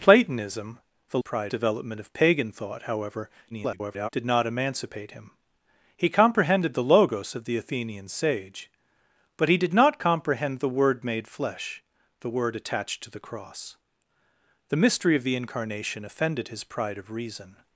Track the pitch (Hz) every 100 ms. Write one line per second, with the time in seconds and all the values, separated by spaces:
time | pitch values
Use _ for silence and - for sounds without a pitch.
0 | - 226 190 123 104 110 104 120 _ _
1 | _ 131 - 117 104 110 113 110 131 107
2 | 104 - 160 156 110 - 101 - - 110
3 | 104 110 104 _ _ 113 117 95 104 101
4 | 107 131 120 120 117 120 135 131 - 107
5 | 104 113 107 _ _ _ _ _ _ _
6 | 175 - 226 226 156 190 165 131 123 185
7 | 196 107 95 127 113 117 - 135 113 104
8 | 98 - 160 117 95 - - _ _ _
9 | _ _ _ - 156 180 175 190 285 294
10 | 175 165 156 123 143 131 139 127 139 123
11 | 120 113 110 - 127 92 - - _ _
12 | _ _ 120 123 117 110 - 113 101 -
13 | - - - 110 92 - - - _ _
14 | _ _ _ _ _ _ _ 147 226 -
15 | 180 151 123 127 120 123 110 104 104 110
16 | 104 - 160 143 110 107 - - 107 101
17 | 98 110 117 - 95 98 _